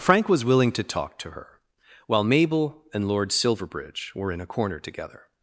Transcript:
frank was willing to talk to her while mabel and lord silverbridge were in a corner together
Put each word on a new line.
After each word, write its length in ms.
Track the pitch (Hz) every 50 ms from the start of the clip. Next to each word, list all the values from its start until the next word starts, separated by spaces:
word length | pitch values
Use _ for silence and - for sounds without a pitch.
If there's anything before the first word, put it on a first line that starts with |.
frank 260 | - - 185 214 214
was 160 | - 190 143 117
willing 280 | 120 131 127 127 120
to 120 | - - 104
talk 360 | - - 82 71 69 - -
to 100 | - 82 -
her 240 | - - - - _ _ _ _ _ _ _ - - _
while 160 | - 117 107 104
mabel 600 | 110 131 151 170 160 160 160 151 147 - - _ _ -
and 120 | 104 101
lord 280 | 98 104 101 101 95 -
silverbridge 800 | - - 120 117 98 95 80 - 73 69 76 - - - - -
were 160 | 95 98 98
in 80 | 87 85
a 60 | 90
corner 340 | - - 123 110 98 87 73
together 500 | - - 82 - 82 80 - - - _ _ _